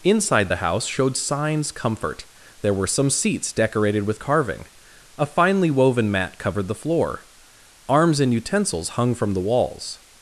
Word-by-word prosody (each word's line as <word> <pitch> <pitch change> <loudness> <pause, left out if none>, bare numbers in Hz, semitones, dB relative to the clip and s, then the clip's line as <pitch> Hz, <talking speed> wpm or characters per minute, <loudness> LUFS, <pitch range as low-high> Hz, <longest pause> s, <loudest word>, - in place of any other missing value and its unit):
Inside 200 - +3
the - - -1
house - - -1
showed 135 -1 0
signs 150 +2 -1
comfort. 110 -3 -5 0.3
There 105 -1 +1
were 95 -1 -1
some 140 +7 +2
seats 210 +10 +1
decorated 105 -2 0
with 110 +1 -4
carving. - - -1 0.5
A 150 - +1
finely 175 +3 +3
woven 130 -5 +3
mat 95 -4 -2
covered 100 -2 -4
the 110 - -4
floor. 160 +8 -2 0.6
Arms 155 +2 +4
and 130 -4 +3
utensils 195 - -1
hung 120 -1 0
from 110 -2 -2
the 95 -1 -2
walls. 120 +6 -2
130 Hz, 160 wpm, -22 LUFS, 105-150 Hz, 0.6 s, Arms